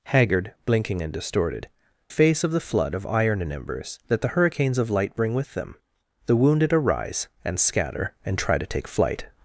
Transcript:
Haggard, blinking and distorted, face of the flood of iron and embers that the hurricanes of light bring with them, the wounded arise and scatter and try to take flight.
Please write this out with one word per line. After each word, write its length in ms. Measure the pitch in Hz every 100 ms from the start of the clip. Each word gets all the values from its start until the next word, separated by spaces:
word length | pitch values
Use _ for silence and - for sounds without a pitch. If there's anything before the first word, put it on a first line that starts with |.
Haggard, 480 | - 135 117 95 98 _
blinking 360 | - 113 107 92
and 120 | 80
distorted, 540 | - - 101 85 58 - _ _ _ _
face 360 | - 156 156
of 80 | 165
the 100 | 165
flood 340 | - 107 71
of 100 | 90 101
iron 340 | 110 110 104
and 100 | 82
embers 480 | 71 58 65 - - _
that 140 | 113
the 80 | 120
hurricanes 500 | - 175 - 135 123
of 120 | 117
light 240 | 98 98
bring 200 | - 113
with 200 | 123 143
them, 200 | - - - _ _ _ _ -
the 100 | 117
wounded 360 | 139 156 156
arise 540 | 160 127 65 53 - - _
and 160 | - 87
scatter 540 | - - 76 - - _
and 140 | - 95
try 180 | - 78
to 100 | -
take 200 | 73 -
flight. 400 | - 80 - - _